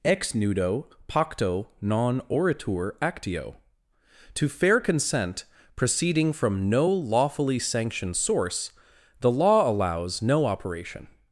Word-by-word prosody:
Ex 190 +1 +2
nudo 100 -5 -1 0.2
pacto 95 +4 -1
non 120 +5 0
oritur 125 - -1
actio. - - -5 0.8
To 150 - 0
fair 180 - +4
consent, 150 - -1 0.3
proceeding 160 +4 +2
from 100 -10 -1
no 140 - +4
lawfully 140 - +1
sanctioned 115 -7 -2
source, - - 0 0.5
the 125 - +5
law 205 - +5
allows 90 -3 -2
no 145 +6 +3
operation. 95 -5 -6
120 Hz, 105 wpm, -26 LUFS, 95-155 Hz, 0.8 s, the